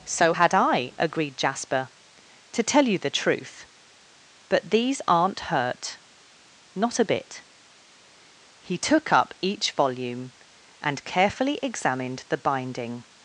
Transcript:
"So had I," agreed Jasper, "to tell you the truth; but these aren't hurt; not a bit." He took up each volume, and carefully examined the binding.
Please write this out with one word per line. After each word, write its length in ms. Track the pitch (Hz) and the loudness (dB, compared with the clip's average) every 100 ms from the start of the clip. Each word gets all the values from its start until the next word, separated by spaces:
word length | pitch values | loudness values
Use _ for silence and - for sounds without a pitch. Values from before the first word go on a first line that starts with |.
"So 280 | - - 165 | -8 2 2
had 240 | 165 170 | 6 4
I," 380 | 190 269 202 123 - | 6 4 2 -2 -2
agreed 380 | 165 160 147 131 | -2 0 -4 -2
Jasper, 540 | 143 139 - 135 131 - - - - - - | -2 -2 -4 -4 -4 -14 -20 -20 -20 -20 -8
"to 100 | - | -4
tell 240 | 226 285 262 | 2 4 4
you 120 | 180 | 2
the 120 | 143 | 0
truth; 560 | - - 139 131 - - - - - - - - - - | 0 0 0 -4 -18 -20 -20 -20 -20 -20 -20 -20 -20 0
but 200 | 196 - | 0 2
these 320 | 214 247 269 - | 0 2 -2 2
aren't 440 | 170 185 - - | 4 2 -2 -2
hurt; 480 | 151 123 - - - - - - - - - - | -2 -2 -4 -10 -14 -20 -20 -20 -20 -20 -20 -14
not 260 | 185 233 - | -4 -2 0
a 60 | 220 | 0
bit." 360 | 120 - - - - - - - - - - - - - - | -2 -4 -20 -20 -20 -20 -20 -20 -20 -20 -20 -20 -20 -20 -20
He 180 | - 180 | -8 -6
took 340 | - 311 - | 2 2 4
up 220 | 135 - - | 4 4 -4
each 300 | 185 208 - | -4 -2 -4
volume, 600 | - 139 127 123 123 131 - - - - - | 0 0 0 -6 -8 -12 -16 -20 -20 -20 -6
and 220 | 151 139 | -6 -4
carefully 560 | - 180 196 - 269 294 | -4 2 2 2 -4 -2
examined 640 | 269 - 147 131 127 127 - | -6 -4 -2 -2 -6 -8 -6
the 100 | 151 | -2
binding. 680 | 151 135 127 127 120 120 - - | -2 -2 -4 -8 -8 -10 -14 -20